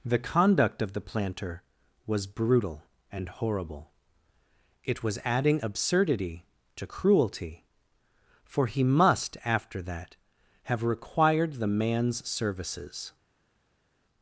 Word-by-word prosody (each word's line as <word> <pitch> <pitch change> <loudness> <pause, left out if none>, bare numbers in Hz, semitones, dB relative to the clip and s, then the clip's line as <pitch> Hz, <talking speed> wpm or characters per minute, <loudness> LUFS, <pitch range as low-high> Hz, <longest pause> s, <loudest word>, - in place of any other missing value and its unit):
"The 120 -2 +1
conduct 165 - +4
of 100 -3 -3
the 105 - -4
planter 95 -4 -5 0.5
was 105 -2 -1
brutal 100 -5 0 0.2
and 95 -3 -7
horrible; 90 - -5 0.9
it - - -3
was 110 -3 -2
adding 135 +5 +2
absurdity 105 - 0 0.3
to - - -8
cruelty, 100 - +1 0.8
for 140 - 0
he 130 +3 -2
must 150 +9 +4
after 110 -4 -2
that 90 0 -10 0.5
have 120 -2 -2
required 155 +7 +2
the 110 -3 -2
man's 115 +3 0
services." 95 -7 -5
110 Hz, 105 wpm, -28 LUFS, 95-130 Hz, 0.9 s, conduct